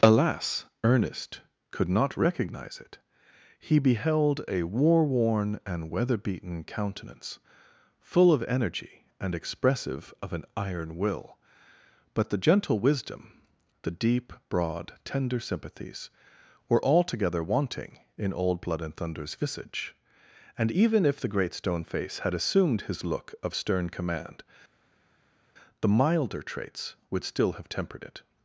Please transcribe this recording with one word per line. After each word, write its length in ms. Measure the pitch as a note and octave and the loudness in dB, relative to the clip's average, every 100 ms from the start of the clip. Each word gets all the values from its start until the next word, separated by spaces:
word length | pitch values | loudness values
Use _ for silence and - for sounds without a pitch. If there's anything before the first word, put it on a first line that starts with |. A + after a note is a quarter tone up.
Alas, 600 | A2 A2+ D#3+ - - - - _ | 10 8 4 0 -6 -8 -10 _
Ernest 580 | A2+ B2+ F#2+ - - - _ _ _ | 2 4 2 -4 -14 -16 _ _ _
could 180 | - F2 | -4 0
not 300 | F#2+ C3+ - | 2 0 2
recognize 640 | D#3+ - F2+ E2 G#1+ - | 0 0 -6 -6 -12 -14
it! 160 | - - _ _ _ _ _ _ | -18 -20 _ _ _ _ _ _
He 180 | - D3+ | 2 4
beheld 640 | C3 A2+ C#3+ D#3 D3 C#3 - | 6 4 2 2 2 0 -2
a 160 | F#2+ | -2
war 420 | E2+ A2 D#3 E3 | 0 2 4 6
worn 540 | D3+ B2+ A2+ A2 G#2 G#2 | 4 2 4 2 0 -2
and 280 | - F2 D#2+ | -4 -4 -2
weather 260 | E2+ B2 A2 | -2 0 0
beaten 460 | - F#2 F#2 E2+ | -2 -4 -6 -8
countenance, 760 | D#2+ - G#2 - - - - - _ _ _ _ _ _ | -6 -6 -6 -6 -14 -14 -16 -16 _ _ _ _ _ _
full 340 | _ F3 F3+ | _ 6 6
of 80 | C#3+ - | 6 2
energy, 580 | B2+ G#2 - - - _ _ | 0 0 -4 -12 -20 _ _
and 160 | F#2+ | -4
expressive 760 | E2+ - - B2+ C3+ - C#2 - - | -4 -6 0 2 2 -4 -8 -10 -12
of 140 | F2 | -8
an 100 | E2 - - | -6 -6 -6
iron 400 | G2 F2 D#2+ E2 | -4 -4 -6 -4
will; 400 | G2+ D#2 - - _ _ - - _ _ _ | -2 -2 -8 -20 _ _ -20 -20 _ _ _
but 160 | - A2 | -2 0
the 100 | G2 | 2
gentle 380 | D3 G3+ - G#2+ | 4 4 4 2
wisdom, 640 | A#2 C#3+ - - - - _ _ _ _ | 2 0 -4 -12 -14 -20 _ _ _ _
the 80 | - | -6
deep, 420 | E2+ A2+ B2 - - _ | 0 2 2 -2 -20 _
broad, 440 | F2+ E2+ E2+ - - | 0 0 -4 -10 -16
tender 340 | - C#3 B2+ B2 | -8 -4 -2 -4
sympathies, 680 | - F2+ F#2 - - - - _ _ _ _ _ _ | -4 -6 -6 -12 -14 -12 -16 _ _ _ _ _ _
were 160 | A#2 | 0
altogether 600 | B2+ D#3+ F3 G#2+ F#2 E2+ | 4 2 2 0 0 0
wanting 560 | E2 A#2+ C#3 - - - _ - | 0 0 0 -6 -12 -18 _ -4
in 160 | G2+ | -4
Old 260 | F2 F#2 F2+ | 0 -2 -2
Blood 220 | - D#2+ | -2 -4
and 140 | D#2+ | -4
Thunder's 400 | - E2+ D#2+ D2+ | -6 -6 -6 -10
visage; 600 | - D3 - - - - _ _ _ _ - - - | -6 -6 -6 -10 -10 -10 _ _ _ _ -20 -20 -2
and 140 | A2+ | 0
even 340 | F3+ A3 G#3+ | 4 4 4
if 140 | D#3 C#3 | 2 0
the 140 | A2 | -2
Great 200 | G2+ F2+ | 0 0
Stone 300 | - G2 F2 | -2 -2 -2
Face 420 | D#2+ D#2+ D#2+ - | -2 -4 -4 -4
had 80 | F#2+ | -4
assumed 480 | F2 - F#3+ F3+ A2 | -2 2 4 4 0
his 220 | - F2+ | -2 -4
look 320 | F2 D2+ - - | -2 -4 -6 -8
of 100 | F2+ | -6
stern 340 | - - F#2 F2 | -4 -2 -2 -2
command, 560 | - F2 E2 E2+ - - - - _ _ _ _ _ _ _ _ - - _ | -4 -4 -4 -8 -18 -20 -20 -20 _ _ _ _ _ _ _ _ -20 -20 _
the 160 | G#2 | 2
milder 480 | G#2+ D3 E3+ B2 D#2 | 4 4 2 0 -6
traits 540 | - - - - - - _ | -8 -10 -10 -10 -14 -14 _
would 140 | F#2 | -4
still 300 | - - G#2 | -4 0 0
have 160 | E2+ - | 0 -8
tempered 340 | - F2 - | -6 -6 -10
it. 200 | - - _ _ | -14 -16 _ _